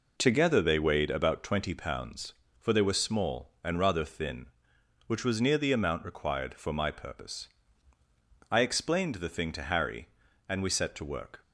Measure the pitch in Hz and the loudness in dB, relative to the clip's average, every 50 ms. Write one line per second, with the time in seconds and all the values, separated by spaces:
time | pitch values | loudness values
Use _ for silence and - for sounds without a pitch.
0 | _ _ _ _ - 135 110 135 165 175 156 113 82 82 78 78 76 78 76 76 | _ _ _ _ 4 4 6 6 4 6 6 4 6 6 4 4 4 4 4 4
1 | 76 - 65 78 82 80 78 - - - 101 98 - 95 82 - - 82 69 64 | 2 2 0 2 2 2 2 0 -4 -2 -2 -2 -2 -4 -8 -6 -4 -4 -4 -4
2 | 60 57 - - - - - _ _ _ _ _ _ - 110 107 104 98 95 - | -6 -10 -12 -12 -14 -14 -14 _ _ _ _ _ _ 2 4 4 4 2 2 0
3 | - - 110 107 95 76 64 60 64 - _ _ - 85 85 87 95 98 90 82 | -2 0 0 0 0 -2 -2 -6 -10 -16 _ _ -6 -4 0 2 2 4 2 2
4 | 76 - - - 78 71 64 62 64 - _ _ _ _ _ _ _ _ _ _ | -2 -4 -6 -6 -6 -6 -6 -8 -12 -18 _ _ _ _ _ _ _ _ _ _
5 | _ - 117 - - 123 117 107 120 135 151 151 147 139 135 117 101 85 82 85 | _ -4 -4 0 0 0 2 2 2 2 2 2 2 2 2 2 2 0 0 -2
6 | - 92 - - - 76 71 67 65 64 - - - 85 76 76 76 73 71 - | -6 -12 -14 -4 -4 -2 -2 -2 -4 -6 -8 -8 -6 -4 -2 0 -2 -2 -4 -6
7 | - - - - 50 - - - - - _ _ _ _ _ _ _ - _ _ | -12 -14 -12 -14 -14 -12 -12 -12 -12 -16 _ _ _ _ _ _ _ -20 _ _
8 | _ _ _ _ _ _ - _ - _ 107 117 123 120 - - - - 160 185 | _ _ _ _ _ _ -20 _ -6 _ 2 2 4 4 0 -4 0 0 0 0
9 | 190 165 120 87 85 82 - - 85 82 78 78 69 73 90 85 76 58 55 57 | 0 -2 -4 -4 -6 -6 -4 -4 -4 -4 -4 -6 -4 -2 0 0 0 -2 -4 -10
10 | - _ _ _ _ _ _ _ _ - 95 95 95 92 - - 87 78 - - | -14 _ _ _ _ _ _ _ _ -6 -4 -2 -2 -2 0 -2 -2 -4 -4 -10
11 | 80 71 71 62 - - - - _ _ | -8 -6 -6 -8 -8 -12 -18 -20 _ _